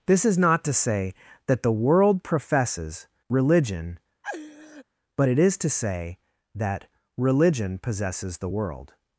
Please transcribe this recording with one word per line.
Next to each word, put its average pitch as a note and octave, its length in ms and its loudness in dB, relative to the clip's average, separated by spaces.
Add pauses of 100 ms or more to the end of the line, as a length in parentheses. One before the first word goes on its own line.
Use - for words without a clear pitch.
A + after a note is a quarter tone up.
This F#3 180 4
is G3+ 120 4
not E3 260 4
to D3 100 -2
say G2 400 -2 (340)
that C3 160 0
the A#2 80 4
world F3+ 520 2
professes A#2 840 -2 (220)
Religion; B2 680 2 (1200)
but C#3 100 2
it B2+ 140 0
is F#3 180 2
to D#3+ 120 -4
say F2+ 480 -6 (380)
that G2 320 -4 (280)
Religion C3 640 2
possesses F#2+ 600 -6
the F#2 120 -6
world. F2 460 -8 (240)